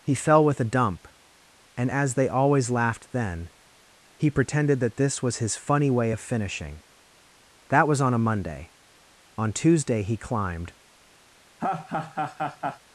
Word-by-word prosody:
He 140 - +1
fell 155 +4 +6
with 145 -2 +2
a 120 -4 -1
dump, 115 - 0 0.7
and 125 +1 -1
as 140 -1 0
they 130 -2 +2
always 135 -1 +3
laughed 115 -2 -1
then, 90 -9 -5 0.7
he 150 -1 +2
pretended 145 +1 +1
that 120 -3 -2
this 140 0 0
was 125 -4 -1
his 110 -4 -1
funny 145 -1 +1
way 120 -2 +1
of 110 -1 -3
finishing. 90 - -6 0.8
That 150 +3 +5
was 150 -2 +2
on 130 -2 +3
a - - +1
Monday. 85 -10 -3 0.6
On 110 -1 -2
Tuesday 135 -3 +3
he 115 +3 -3
climbed 95 -6 -6
125 Hz, 140 wpm, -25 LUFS, 105-140 Hz, 0.8 s, fell